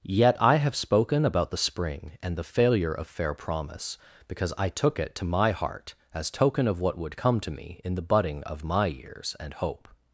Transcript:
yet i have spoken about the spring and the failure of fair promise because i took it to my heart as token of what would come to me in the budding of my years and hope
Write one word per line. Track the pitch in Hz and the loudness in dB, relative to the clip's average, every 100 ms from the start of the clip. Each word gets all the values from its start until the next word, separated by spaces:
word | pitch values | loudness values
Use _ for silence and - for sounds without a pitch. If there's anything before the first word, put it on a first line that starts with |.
yet | - 98 120 - | 0 4 6 6
i | 117 | 4
have | 143 143 | 6 2
spoken | - - 104 113 147 | -2 2 2 4 2
about | 143 87 85 | 2 2 0
the | 90 | -2
spring | - - 85 73 78 - | -2 -2 -4 -4 -10 -8
and | 90 | -4
the | 85 | -4
failure | 82 - 120 113 82 | -2 2 4 4 0
of | 78 | -2
fair | 82 - 80 | -8 -4 -4
promise | 73 - 80 76 - - - - - - | -2 -4 -4 -4 -8 -8 -8 -16 -20 -14
because | - 90 - | -4 -4 0
i | 98 | -2
took | - 147 - | 2 0 0
it | 78 | -6
to | - | -4
my | 87 90 110 | -2 2 2
heart | 98 85 - - - _ | 0 -6 -6 -16 -20 _
as | 82 80 | -8 -6
token | - 135 - 120 | 2 2 4 0
of | 87 | 2
what | 90 85 | -2 -2
would | 80 - | -8 -2
come | 127 117 | 0 0
to | 92 | -2
me | - - - | -10 -12 -10
in | 92 90 | -4 -4
the | |
budding | 85 107 87 73 | 2 2 2 -6
of | - 73 | -8 -8
my | 78 92 98 | -2 0 0
years | 71 - - - - | -4 -14 -12 -12 -10
and | 76 | -12
hope | - 90 - - - _ | -6 -6 -6 -16 -20 _